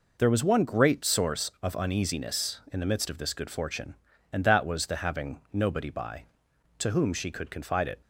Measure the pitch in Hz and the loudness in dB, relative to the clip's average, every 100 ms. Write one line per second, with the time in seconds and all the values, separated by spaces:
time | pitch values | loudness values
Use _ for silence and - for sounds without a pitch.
0 | _ - 123 117 156 233 170 104 143 - | _ 2 4 4 4 4 2 6 6 4
1 | - - 85 78 - _ 92 - 92 98 | 0 2 2 -2 -6 _ -4 -2 0 2
2 | 92 82 60 - - - - 95 87 90 | 0 -2 -4 -4 -4 -6 -8 -4 0 0
3 | - 80 78 - 73 - 78 - - - | -2 -6 -6 -6 -6 -4 -4 -6 -10 -16
4 | _ _ _ 98 95 107 71 82 - 80 | _ _ _ 0 4 4 4 -4 -4 -2
5 | 87 80 71 - _ 101 104 80 73 - | -2 -2 -6 -10 _ 0 0 0 -6 -8
6 | 58 57 - _ _ _ _ _ 113 131 | -10 -12 -18 _ _ _ _ _ -2 0
7 | 123 85 90 - - - 73 90 76 - | 0 -2 -6 -8 -10 -10 -2 -2 -2 -4